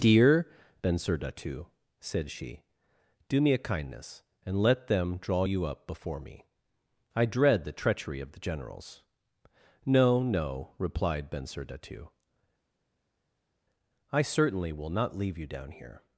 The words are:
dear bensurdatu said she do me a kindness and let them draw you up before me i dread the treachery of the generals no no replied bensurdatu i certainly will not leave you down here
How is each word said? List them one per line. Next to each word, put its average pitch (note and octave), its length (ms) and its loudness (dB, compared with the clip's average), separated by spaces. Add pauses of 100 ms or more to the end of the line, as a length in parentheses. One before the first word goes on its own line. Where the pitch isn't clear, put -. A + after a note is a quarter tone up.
dear A#2+ 500 6 (300)
bensurdatu D#2+ 840 -2 (340)
said D#2 300 -6
she - 340 -12 (640)
do C3+ 140 2
me D3 100 4
a B2+ 60 2
kindness C#2 640 -6 (240)
and G2 160 0
let B2 260 2
them F2+ 300 0
draw F#2 260 0
you F#2+ 240 0
up C#2+ 220 -8
before D#2+ 320 -8
me - 260 -16 (720)
i A#2 100 4
dread A#2+ 380 4
the D#2 80 -6
treachery D2+ 500 -2
of C2+ 120 -10
the - 60 -16
generals B1 680 -8 (840)
no B2+ 340 6
no D#2 560 -2
replied E2 540 -2
bensurdatu C2 800 -10 (2000)
i C#3+ 80 2
certainly G2+ 500 0
will D2+ 200 -6
not G#2+ 260 -2
leave F#2+ 220 -4
you D#2 80 -8
down C#2 240 -10
here - 320 -18 (160)